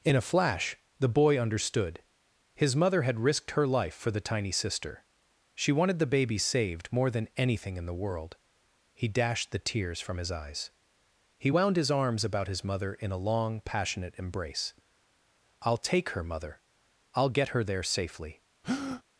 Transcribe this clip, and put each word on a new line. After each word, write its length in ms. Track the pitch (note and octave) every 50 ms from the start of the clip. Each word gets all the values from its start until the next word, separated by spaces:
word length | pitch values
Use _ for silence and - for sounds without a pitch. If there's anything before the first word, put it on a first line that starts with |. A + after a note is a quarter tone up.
| _
In 120 | D#3+ C#3
a 60 | B2+
flash, 540 | - - - F#3 F#3 D3 G2+ - - - - _ _ _ _ _
the 100 | C3+ B2
boy 300 | A2 D3 D3+ D3+ D3 B2+
understood. 600 | A#2+ A2+ G#2+ G#2+ - - - B2 G2 E2 E2+ - _ _ _ _ _ _ _ _ _ _ _
His 200 | - D3+ C#3 B2
mother 280 | D3 F3 F#3+ F#3 F3+ B2
had 160 | C3 A#2+ A2+
risked 320 | A2+ C#3 D3+ - _ -
her 160 | - D3+ D3
life 260 | C3 C3 B2 G#2 - -
for 160 | - - A#2+
the 120 | G2+ G#2
tiny 300 | - - A2+ G#2+ G2+ F#2+
sister. 540 | F2+ - - G2 - - - D2+ - - _ _ _ _ _ _ _ _ _ _ _
She 180 | - - -
wanted 280 | C#3+ C#3+ F3+ F#3+ F#3 D#3+
the 80 | E3
baby 320 | B2 C#3 C#3 C3+ A2+ A2+ G2+
saved 500 | - - - C3 A2 F#2+ E2+ E2 - -
more 200 | - B2 C3 C3
than 180 | A2 A#2 A2 - _
anything 400 | - C3 B2 A#2 G2+ - G2+ F#2
in 80 | F2+ E2+
the 140 | E2+ F2 F2+
world. 360 | G2+ G2+ F2+ E2 D#2+ E2+ - _ _ _ _ _ _ _ _ _ _ _ _
He 120 | - -
dashed 440 | A2+ G2 B2 A#2+ A#2+ A#2 - - _
the 80 | - G2
tears 420 | _ - - A2+ F#2+ F2 E2 -
from 160 | - - F#2
his 140 | F2 F2 F2
eyes. 400 | F2+ D#2+ D2+ D2 D2 - - - _ _ _ _ _ _ _ _ _ _ _ _ _
He 140 | _ - C#3
wound 260 | C#3+ E3+ F#3+ G3+ F#3+
his 160 | F3 D3 C3
arms 320 | D3 C#3 C3+ B2+ A#2 G#2+ G#2+
about 240 | G#2 G2+ G2+ G2
his 160 | F#2+ G2 F2+ -
mother 300 | G2 G2 F#2+ G2+ G2 G2
in 180 | - A2+ G2
a 60 | F#2+
long 420 | F#2 F#2 G#2+ A2+ A2+ A2+ A2 A2 A2
passionate 560 | - - - G#2+ F#2+ - - G2+ F2+ F2 -
embrace. 560 | - F#2 F2+ F2 G2 F2 D2+ - - - - - _ _ _ _ _ _ _ _ _ _ _ _ _ _ _ _ _ -
'I'll 140 | A#2 A#2+
take 320 | A#2 - - - F#3 F3 -
her, 140 | - F#2+ E2
mother; 380 | E2 E2 D#2 D#2+ D2 - _ _ _ _ _ _ _ _ _ _ _ -
I'll 160 | B2 C3+ C#3
get 200 | A2 C#3 C#3 -
her 140 | - B2 A2
there 200 | F#2+ G2 F#2 F2
safely.' 580 | - - - F2+ D#2 - - D#2+ D2+ D#2 _ _ _ _ _ - - B3+ C#4 C#4 C4+ C4 A#3+ _ _ _